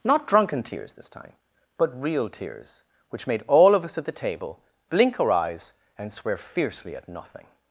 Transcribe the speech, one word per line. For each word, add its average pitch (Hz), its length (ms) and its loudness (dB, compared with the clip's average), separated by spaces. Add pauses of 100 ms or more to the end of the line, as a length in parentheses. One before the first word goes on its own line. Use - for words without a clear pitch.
Not 302 240 2
drunken 196 360 2
tears 60 300 -12
this - 160 -20
time, - 240 -20 (440)
but 131 240 -2
real 139 280 -2
tears 57 540 -14 (280)
which - 160 -8
made 113 200 -2
all 175 280 8
of 175 80 0
us 165 140 -8
at 156 80 -6
the 156 60 -6
table 85 480 -8 (300)
blink 240 300 2
our 123 120 2
eyes 85 420 -2 (240)
and 104 140 -8
swear 104 260 -6
fiercely 101 580 -6
at 64 120 -14
nothing. - 380 -16 (240)